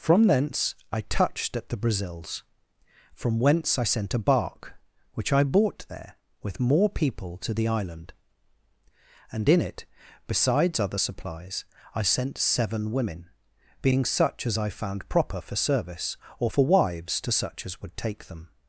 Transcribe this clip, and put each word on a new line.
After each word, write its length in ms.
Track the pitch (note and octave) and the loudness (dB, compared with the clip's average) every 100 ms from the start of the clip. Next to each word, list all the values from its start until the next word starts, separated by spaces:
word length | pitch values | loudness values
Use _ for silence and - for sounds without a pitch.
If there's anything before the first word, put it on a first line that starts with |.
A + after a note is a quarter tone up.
| - | 4
From 180 | F#3 | 6
thence 480 | A3 C3 D3 - - - _ | 6 4 2 -2 -6 -6 _
I 120 | A2+ | -6
touched 540 | - - F3+ - - A#2 | 0 2 2 0 -6 -6
at 120 | - | -6
the 80 | G#2 | -2
Brazils, 640 | A2+ G2+ F#2+ E2+ E2 - _ _ _ _ _ _ _ | 0 0 -4 -8 -10 -12 _ _ _ _ _ _ _
from 260 | - B2 A2+ | -4 0 4
whence 400 | C3+ E3 - - | 4 4 2 -2
I 60 | |
sent 300 | A#2+ A2+ G2+ | 0 -2 0
a 40 | A#2+ | 0
bark, 600 | G#2+ C3 F#2 - - - _ _ _ | 4 2 2 -8 -18 -18 _ _ _
which 180 | - - | -6 0
I 140 | C#3 | 2
bought 420 | C#3+ E3+ G#3+ - - | 4 4 2 -2 -12
there, 280 | F2+ - - _ _ | -12 -12 -18 _ _
with 160 | G#2 - | -8 0
more 300 | B2 D3+ G3+ | 2 4 4
people 480 | - C#3+ - F2+ F2 | 2 0 -2 -10 -8
to 160 | - | -4
the 160 | G#2+ A2+ | -2 0
island; 460 | A2+ F#2+ E2 E2+ - _ _ _ _ _ _ _ _ _ - - | 0 -2 -8 -14 -20 _ _ _ _ _ _ _ _ _ -20 -10
and 160 | A2+ G#2+ | 0 4
in 140 | F3 | 4
it, 240 | F#2+ - - - - - - | 2 -6 -18 -20 -20 -20 -4
besides 540 | F#2 B2+ B2+ F3 E3+ | 0 2 4 2 2
other 180 | G2+ G#2 | -2 -2
supplies, 680 | - - F#2+ E2 F2+ - - _ - - | -4 -6 -10 -10 -10 -12 -12 _ -10 -4
I 60 | |
sent 360 | G#2+ - B2+ - | -2 -2 -4 -2
seven 540 | - - A2 A2+ G#2+ | -2 0 0 -2 -2
women, 380 | B2+ A2+ E2 F2 _ _ _ _ _ | -2 -2 -4 -14 _ _ _ _ _
being 220 | C3+ C3 | 2 2
such 420 | B2+ - D#3+ - B2 | 0 2 0 0 -4
as 100 | G#2 | -2
I 140 | G#2 | -2
found 380 | - G2+ G2 - | -4 -6 -6 0
proper 320 | F3 - F#2 | 0 0 -4
for 160 | - - | -6 -4
service, 600 | - C3+ F2 E2+ - - - - | 0 0 -2 -8 -10 -10 -18 -4
or 100 | |
for 200 | A#2 - | 0 2
wives 560 | C3+ F#3 G#2 E2+ E2+ - | 4 4 4 -2 -6 -6
to 100 | - | -2
such 340 | - F2+ - | -2 -4 -8
as 160 | F#2 - | -12 -10
would 140 | F#2+ | -12
take 300 | - A2+ G#2 | -6 -6 -6
them. 260 | - E2 E2 _ | -12 -14 -14 _